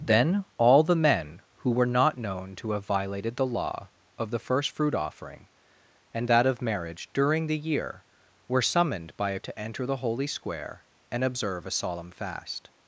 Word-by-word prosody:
Then 155 - +4
all 125 +5 +9
the 175 +2 +4
men 95 - +2 0.2
who 125 - 0
were 125 +1 +4
not 125 +4 +4
known 95 -4 -6
to 110 - -5
have 105 -1 -3
violated 100 +3 -2
the 135 - +1
law 120 -5 -4 0.3
of 115 -2 -4
the 120 - -1
first 130 +5 0
fruit 150 -1 0
offering 75 - -6 0.7
and 115 +1 -2
that 120 +1 +6
of 130 -2 +1
marriage 85 -8 -4
during 155 +3 +2
the 155 0 0
year 155 0 -3 0.4
were 130 +1 +2
summoned 125 - +1
by 100 -1 -1
a 95 - -3
to - - -10
enter 110 +4 -5
the 135 +1 -1
holy 125 +2 -2
square - - -6 0.3
and 120 +2 -1
observe 110 -9 -2
a - - -8
solemn 85 -1 -3
fast. - - -8
120 Hz, 180 wpm, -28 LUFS, 100-135 Hz, 0.7 s, all